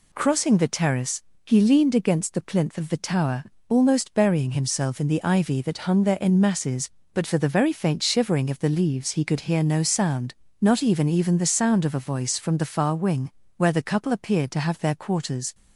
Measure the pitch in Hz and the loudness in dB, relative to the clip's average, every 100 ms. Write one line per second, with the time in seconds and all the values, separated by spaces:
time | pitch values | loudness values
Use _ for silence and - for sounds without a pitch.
0 | _ - 277 302 320 196 156 - 165 127 | _ -2 0 0 2 2 2 0 0 0
1 | 127 - - - - 220 214 277 294 240 | -2 -8 -12 -20 2 4 6 4 4 2
2 | 196 160 - - - 190 160 - 160 160 | 2 0 -2 -8 -2 -2 -2 -4 -6 -6
3 | - 180 143 127 - - _ 240 254 262 | -2 -2 0 -4 -8 -20 _ 2 4 2
4 | - - 208 170 131 139 131 - 135 131 | 0 0 2 2 0 -2 -2 -2 -4 -2
5 | 147 156 175 185 165 135 147 - - 185 | -2 0 2 0 0 -2 -4 -6 0 2
6 | 202 196 190 185 202 180 139 127 - - | 2 0 2 4 2 0 -4 -4 -8 -14
7 | _ - 170 160 147 170 294 311 170 156 | _ -6 -2 0 2 2 0 0 -2 -2
8 | - 240 226 151 135 139 151 156 175 131 | 0 0 0 0 -2 -2 -2 0 0 -2
9 | 131 - 151 151 - 165 156 156 160 - | -4 -4 -2 -2 0 0 2 0 0 0
10 | 185 131 123 - - _ 202 240 254 165 | 0 -2 -6 -10 -20 _ 2 2 2 2
11 | 151 170 180 175 175 - 226 214 156 143 | 2 2 2 0 0 0 2 2 0 -4
12 | 127 135 127 - - 160 156 - 151 160 | -6 -6 -4 -6 -2 -2 -2 -2 -2 0
13 | 196 143 131 - - _ 175 160 - 208 | -2 -2 -4 -12 -20 _ 0 0 -2 -4
14 | 277 240 - 196 135 156 156 170 156 147 | -2 -6 -2 -2 0 -2 -2 -2 -4 -4
15 | - 180 - 131 127 - _ | -4 -4 -4 -6 -8 -14 _